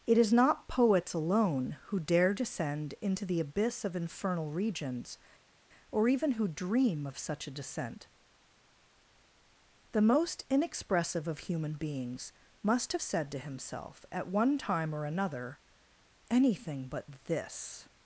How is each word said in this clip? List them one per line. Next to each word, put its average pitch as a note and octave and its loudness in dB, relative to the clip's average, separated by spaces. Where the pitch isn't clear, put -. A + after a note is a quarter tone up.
It A3+ 8
is A3 6
not B3+ 4
poets G#3+ 4
alone D#3+ 2
who G3+ -2
dare F3 4
descend D3+ -4
into G3 -2
the F3 0
abyss G3+ -2
of F3 -4
infernal E3+ -4
regions, D3+ -4
or G#3+ 4
even C4+ 2
who A3 0
dream F3+ 0
of C3+ -8
such - -6
a - -10
descent. C3+ -8
The G#3+ 2
most C4+ 4
inexpressive F3+ 0
of D#3 -4
human D#3 -4
beings C3+ -6
must A#3 0
have F4 -2
said D3+ -2
to D3+ -6
himself, - -10
at F3 -6
one A3+ 2
time E3 -2
or D3+ -4
another: D3 -4
"Anything F#3+ 2
but C#3 -6
this!" - -6